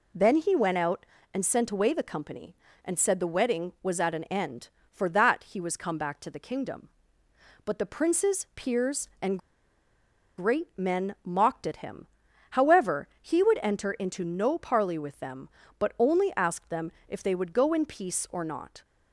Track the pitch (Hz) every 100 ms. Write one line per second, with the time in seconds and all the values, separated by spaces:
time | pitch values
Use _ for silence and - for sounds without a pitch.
0 | _ 170 202 311 349 370 196 180 170 -
1 | _ _ _ 196 185 240 233 202 214 330
2 | - 160 147 - - _ _ _ - 175
3 | - 185 175 170 240 170 180 _ 190 180
4 | 170 170 - 190 160 120 - _ _ -
5 | 185 185 233 - - 202 170 - 180 160
6 | 151 147 170 147 - 262 233 - - _
7 | _ _ _ _ - - - 208 196 -
8 | 330 339 403 381 - - 262 240 254 285
9 | - _ 185 190 _ _ _ _ _ _
10 | _ _ _ - 185 285 349 - 185 185
11 | 196 - - 180 226 - 160 - - -
12 | - _ _ _ _ - 285 359 214 143
13 | - _ - 330 415 440 208 202 202 -
14 | 185 - 170 180 226 339 - 233 196 160
15 | 147 - 135 131 143 _ - _ 208 -
16 | 247 339 392 - 175 - _ 165 165 _
17 | _ - 202 180 180 226 294 330 302 -
18 | 185 - - 180 160 143 - - _ _
19 | _